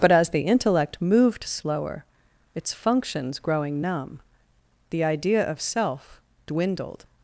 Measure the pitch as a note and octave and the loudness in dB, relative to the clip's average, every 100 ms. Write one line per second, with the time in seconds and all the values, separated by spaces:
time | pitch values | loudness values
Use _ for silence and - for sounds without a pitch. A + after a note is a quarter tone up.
0 | F3 E3+ E3+ D#3 D3 B3 G#3+ E3+ D3 - | 8 6 4 0 2 2 4 2 0 -4
1 | F3 A3 B3 G#3 - - D3+ D3+ D3+ - | 2 4 4 2 -10 -8 -4 -4 -6 -10
2 | - _ _ _ _ D#3+ - - A3 B3+ | -16 _ _ _ _ -10 -10 -4 0 0
3 | - D#3 B2+ C#3 - D#3 D3 D3 F3 E3+ | 0 -6 -6 -6 -2 -2 -2 -4 -4 -4
4 | C3 C#3 _ _ _ _ _ _ _ E3 | -8 -14 _ _ _ _ _ _ _ -2
5 | D#3 D#3 F3 A3 - D#3 - A#3 G3 C3 | 0 0 2 2 0 -4 -6 -2 -4 -4
6 | - - _ _ - D#3 F#3 F3+ - - | -12 -20 _ _ -6 -2 -2 -2 -8 -14
7 | - _ | -20 _